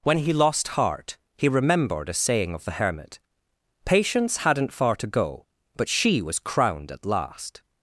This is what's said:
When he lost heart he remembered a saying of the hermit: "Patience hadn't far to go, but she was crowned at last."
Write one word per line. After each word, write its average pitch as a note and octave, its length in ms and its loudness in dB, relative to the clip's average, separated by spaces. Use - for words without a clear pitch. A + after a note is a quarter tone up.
When D#3+ 160 2
he D#3 140 0
lost D3+ 360 2
heart - 480 -2
he C#3+ 100 2
remembered C3 600 2
a E2+ 40 -6
saying G2+ 400 0
of D#2+ 120 -10
the - 60 -6
hermit: E2 480 -4
"Patience A3 520 2
hadn't C#3 360 0
far A#2 240 0
to A#2+ 100 -6
go, E2 380 -2
but A#2 100 -2
she F#3 340 2
was D#2+ 180 -4
crowned D#2+ 520 -2
at - 140 -14
last." - 560 -4